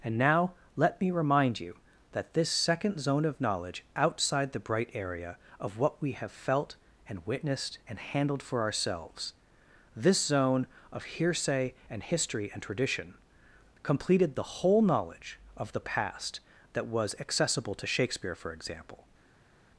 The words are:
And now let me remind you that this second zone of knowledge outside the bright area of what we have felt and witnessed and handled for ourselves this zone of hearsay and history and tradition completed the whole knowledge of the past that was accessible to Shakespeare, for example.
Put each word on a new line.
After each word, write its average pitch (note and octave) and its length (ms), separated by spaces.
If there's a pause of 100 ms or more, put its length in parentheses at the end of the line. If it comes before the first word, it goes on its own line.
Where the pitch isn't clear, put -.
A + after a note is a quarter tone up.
And A2+ 140
now D#3+ 360 (220)
let E3 240
me F#3 120
remind C#3+ 480
you F2 180 (340)
that - 220
this D#3+ 160
second E3+ 500
zone C#3 260
of D3+ 140
knowledge F2+ 460 (100)
outside C#3 560
the - 80
bright A2+ 340
area F2+ 440 (220)
of G#2 180
what C3 240
we C#3+ 120
have A2 180
felt - 440 (320)
and F2+ 180
witnessed C3+ 640
and G#2+ 120
handled C#3+ 440
for B2 180
ourselves - 720 (600)
this D#3+ 320
zone C3 400 (280)
of - 100
hearsay D3 720 (160)
and A2 140
history A#2 500
and G2+ 80
tradition G2+ 540 (680)
completed E3 520
the - 240
whole G#3 240
knowledge A2 580 (160)
of - 160
the A2 80
past - 600 (340)
that A#2 120
was A2+ 320
accessible C3+ 540
to - 140
Shakespeare, - 480
for E2 180
example. D#2+ 560 (720)